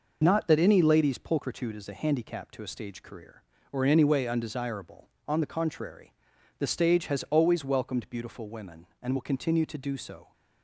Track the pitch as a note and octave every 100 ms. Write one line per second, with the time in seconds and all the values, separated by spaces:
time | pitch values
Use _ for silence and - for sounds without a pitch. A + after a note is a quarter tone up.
0 | _ _ D#3+ G#3 - D#3 F3+ G3+ D#3 D#3
1 | D3 B2+ - D#3 - - A#2+ G#2+ G#2 G2
2 | D#3 C#3 - G#2 - - G#2+ - G#2 F#2+
3 | - F#2 - - _ _ _ C3+ C3 D#3+
4 | D3 D3 B2 A#2+ A2+ B2+ A#2+ G#2 F2+ F2
5 | _ _ - D#3 D#3 E3+ D#3+ - F#2+ E2
6 | F2 _ _ _ _ _ C#3 - E3+ F3
7 | - C#3 - D#3 E3 F3 C3+ C3+ B2+ B2+
8 | - A#2+ A#2 - G#2+ A2 F#2+ D#2+ E2+ _
9 | B2 C3 - C3+ - E3 D#3 C#3+ C#3 C#3
10 | - E2+ F2 _ _ _